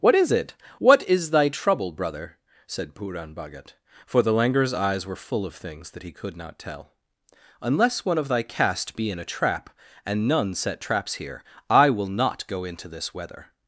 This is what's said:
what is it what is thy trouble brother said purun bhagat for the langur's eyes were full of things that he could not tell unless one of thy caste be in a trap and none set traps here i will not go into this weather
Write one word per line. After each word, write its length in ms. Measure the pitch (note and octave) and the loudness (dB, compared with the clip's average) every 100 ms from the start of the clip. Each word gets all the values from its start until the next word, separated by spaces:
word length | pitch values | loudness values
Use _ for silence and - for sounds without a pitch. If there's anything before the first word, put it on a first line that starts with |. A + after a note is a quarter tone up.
what 140 | F#3+ | 6
is 160 | F4+ D#4 | 4 4
it 240 | G#2+ D2+ - - - | 2 0 -14 -20 2
what 240 | A3 C4+ - | 6 6 6
is 220 | F#3 D#3+ | 0 4
thy 180 | D3+ D3 | 2 2
trouble 420 | C#3+ - F#3 F#2 | 0 0 0 -2
brother 460 | E2 F2 D2 E2+ _ _ _ | -4 -6 -6 -12 _ _ _
said 300 | - - D#2+ | -12 -8 -8
purun 400 | - G2+ F2 D#2+ | -8 -8 -8 -10
bhagat 380 | D#2 D2+ D2 - _ _ - - | -12 -12 -14 -18 _ _ -20 2
for 160 | B2+ | 4
the 100 | A2+ | 6
langur's 400 | A2 A#2+ C3 C3 | 4 4 2 0
eyes 320 | F#2 G2 G2 | 0 0 0
were 120 | F2+ F#2 | -4 -10
full 280 | - A#2 | -4 -4
of 80 | F#2+ | -4
things 380 | - F2+ D2+ D2+ | -8 -12 -12 -14
that 120 | - | -14
he 100 | F2 | -14
could 240 | - G2+ E2 | -10 -10 -10
not 200 | D#2+ D2+ | -14 -12
tell 360 | - D2 - _ _ _ _ _ _ _ | -12 -12 -16 _ _ _ _ _ _ _
unless 440 | A#2+ D3+ A#3+ - | -2 2 2 0
one 120 | - D#3+ | -2 -2
of 120 | C#3+ | 0
thy 120 | A#2+ | -2
caste 540 | A2+ - A2+ F2+ - | -2 0 0 0 -8
be 160 | - A2 | -4 -4
in 80 | F2+ | -4
a 60 | |
trap 440 | - - C3 D#2+ - _ - - | -8 -2 0 -2 -8 _ -20 -12
and 200 | - G#2 A2+ | -4 0 2
none 280 | D#3 G2+ | 2 0
set 240 | F2+ G#2+ E2 | -2 -4 -6
traps 360 | - G#2+ - | -2 -4 -2
here 280 | - D2 - - - _ | -10 -10 -12 -16 -20 _
i 200 | A#2 C#3+ | 6 6
will 180 | G#2+ G2 | 4 -2
not 400 | G2+ B2+ - - | 0 -2 -2 -8
go 160 | F#2+ | -6
into 240 | F2+ E2+ F2+ | -6 -10 -12
this 260 | D#2+ - | -10 -10
weather 340 | F2+ E2+ - - _ | -10 -12 -14 -20 _